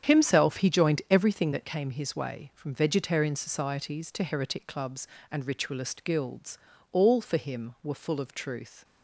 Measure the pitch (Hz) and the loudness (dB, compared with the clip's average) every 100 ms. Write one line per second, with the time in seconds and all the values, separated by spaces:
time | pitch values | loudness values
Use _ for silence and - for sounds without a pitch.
0 | - 302 302 165 151 - 190 175 156 151 | 6 6 8 6 6 4 2 4 4 2
1 | - 190 214 - 160 143 - 160 139 127 | 4 4 4 2 -2 -2 -6 -8 -6 -6
2 | 139 - 127 120 147 _ 151 127 156 196 | -8 -6 -8 -8 -16 _ -10 0 2 2
3 | - 165 151 143 - - 139 139 - 151 | 0 0 0 -2 -6 -6 -4 -4 -6 -10
4 | 165 - 175 147 131 - - 143 131 131 | -8 -6 -4 -2 -4 -8 -8 -8 -8 -10
5 | - - - 151 131 131 - 135 127 - | -16 -20 -10 -8 -6 -6 -6 -6 -8 -8
6 | - 160 127 123 - - _ _ _ 180 | -4 -2 -4 -10 -16 -20 _ _ _ 4
7 | 208 247 - 160 143 123 117 120 147 139 | 4 4 0 -4 -4 -8 -10 -10 -10 -8
8 | - 143 131 - - 117 113 - _ _ | -4 -4 -6 -10 -10 -10 -12 -20 _ _